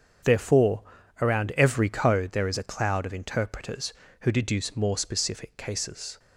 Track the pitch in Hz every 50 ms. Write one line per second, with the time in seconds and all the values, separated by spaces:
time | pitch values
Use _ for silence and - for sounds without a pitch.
0 | _ _ _ _ _ 131 120 110 - - 147 131 120 104 101 104 - - - -
1 | - _ _ - 120 117 113 107 107 107 - - 139 135 - 117 110 101 - -
2 | - 123 107 95 92 92 - 104 98 95 95 - 98 - - - 117 101 98 95
3 | 92 95 98 92 90 - - 120 107 - - - - - - - - - - -
4 | - - - _ - 127 113 123 117 - 107 101 - - - 110 104 101 98 -
5 | - - 104 - - - - - - - _ - - - 101 - - - - -
6 | - - - - _ _ _